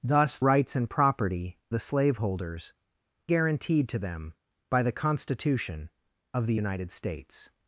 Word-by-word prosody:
Thus 145 +2 +4
rights 135 +1 +4
and 120 -3 -1
property 95 -11 +1
the 115 - 0
slaveholders 105 -12 -1 0.5
guaranteed 160 -4 +2
to 115 - -2
them 85 -5 -8 0.4
by 125 -1 +4
the 120 - +1
Constitution 130 - -2 0.4
of 125 -2 0
the 115 0 +1
United 95 -4 -3
States. - - -7
120 Hz, 125 wpm, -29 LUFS, 95-145 Hz, 0.5 s, Thus